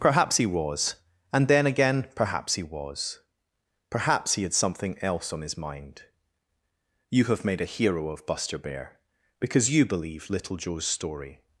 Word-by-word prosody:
Perhaps - - +6
he - - +3
was, 75 -4 -1 0.4
and 135 0 +4
then 145 0 +7
again 135 -1 +3
perhaps 105 -7 0
he 95 - -6
was. 70 -3 -7 0.7
Perhaps - - +2
he - - +1
had - - -3
something 95 0 +1
else 95 -3 -3
on 80 - -7
his 75 - -5
mind. 70 -3 -11 1.1
You 125 -1 +5
have 115 -2 -1
made 95 -3 0
a - - 0
hero 80 -2 0
of 75 - -10
Buster - - -3
Bear, 70 -2 -10 0.4
because 125 0 +3
you 150 -1 +6
believe 80 -6 -6
Little 95 - -5
Joe's 80 -2 -4
story. 70 -3 -4
85 Hz, 160 wpm, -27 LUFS, 75-120 Hz, 1.1 s, then